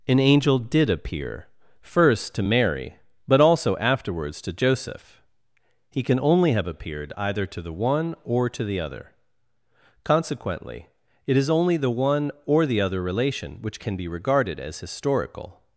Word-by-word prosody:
An 130 -1 +5
angel 140 0 +5
did 145 +7 +2
appear, 75 - -5 0.3
first - - +3
to - - -2
Mary, 100 - +1 0.3
but 135 +2 +6
also 155 - +5
afterwards 100 - -2
to 95 - -6
Joseph; 130 +8 -2 0.7
he 130 - -4
can 130 +1 +2
only 165 +3 +4
have 100 -5 -1
appeared 75 -2 -9
either 100 -1 -3
to 95 -2 -11
the 85 -1 -10
one 145 - -1
or 120 +1 0
to 115 - -6
the 100 -3 -3
other, 75 -5 -9 0.9
Consequently, - - -2 0.4
it 135 - +1
is 135 +3 +3
only 170 +2 +3
the 135 -6 0
one 140 +4 0
or 155 +3 +4
the 115 -7 0
other 95 -1 -1
relation 120 +6 -3
which 110 -1 -7
can 100 -5 -6
be 90 -2 -7
regarded 125 +11 0
as - - -9
historical. - - -4
120 Hz, 155 wpm, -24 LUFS, 95-140 Hz, 0.9 s, but